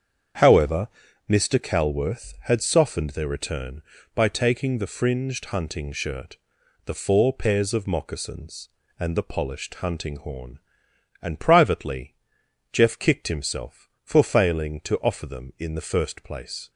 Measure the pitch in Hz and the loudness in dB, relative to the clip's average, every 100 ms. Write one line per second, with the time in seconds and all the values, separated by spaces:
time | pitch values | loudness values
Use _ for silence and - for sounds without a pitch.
0 | _ _ _ - 143 95 73 80 104 _ | _ _ _ 6 8 8 6 -2 -4 _
1 | _ _ - 104 - 127 - 90 76 71 | _ _ 0 2 2 0 2 0 0 0
2 | 71 113 - - - 120 - 165 151 - | -4 -4 -12 -14 -2 0 4 4 4 0
3 | 76 80 73 71 - 71 65 71 _ - | -4 -4 -6 -6 -6 -6 -8 -12 _ -20
4 | _ - 110 - 120 123 135 123 120 - | _ 0 0 2 0 0 -4 -4 -6 -2
5 | 123 123 131 123 - 98 80 80 73 67 | 0 0 -4 -8 -6 -4 -4 -6 -8 -6
6 | 76 67 - - _ _ _ _ - 92 | -8 -8 -12 -20 _ _ _ _ -10 -6
7 | - 98 127 - 113 101 101 113 98 82 | 2 4 4 0 0 0 0 -2 -2 -4
8 | - 82 - - 78 - - _ _ _ | -4 -10 -10 -12 -14 -16 -18 _ _ _
9 | 85 85 - - 69 67 - - 90 82 | -2 -2 -4 -4 -4 -6 -12 -8 -6 -4
10 | 76 71 76 65 64 64 _ _ _ _ | -8 -8 -10 -10 -12 -18 _ _ _ _
11 | _ _ 90 78 - 170 123 82 69 65 | _ _ -10 -4 6 6 6 2 -2 -8
12 | 64 _ _ _ _ _ _ - 113 - | -10 _ _ _ _ _ _ 4 4 4
13 | - 143 - 76 - 69 58 _ _ _ | 0 0 -4 -6 -4 -8 -10 _ _ _
14 | - 156 - 117 90 80 76 76 - 107 | 2 2 4 4 4 2 -4 -6 -4 0
15 | 120 - 71 65 64 - 82 78 - 92 | 0 -2 -10 -10 -12 -10 -6 -6 -2 -2
16 | 78 - - 69 60 - - | -2 -8 -12 -12 -10 -14 -14